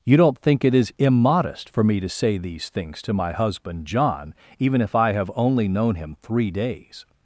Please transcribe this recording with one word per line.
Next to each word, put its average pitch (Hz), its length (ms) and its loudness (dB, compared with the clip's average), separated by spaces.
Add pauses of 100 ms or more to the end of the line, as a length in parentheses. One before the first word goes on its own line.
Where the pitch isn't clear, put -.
You 127 140 6
don't 143 200 4
think 147 280 2
it 127 80 4
is 123 240 2
immodest 135 720 2
for 113 140 0
me 107 160 2
to 92 100 -4
say 107 280 -2
these 87 320 -10
things 80 340 -10
to 113 100 -4
my 90 180 -2
husband, 87 540 -6
John 90 480 -2 (260)
even 131 220 2
if 107 140 -4
I 113 180 2
have 98 220 -2
only 120 320 0
known 104 280 0
him 78 260 -12
three 113 300 -2
days?" 104 540 -8 (200)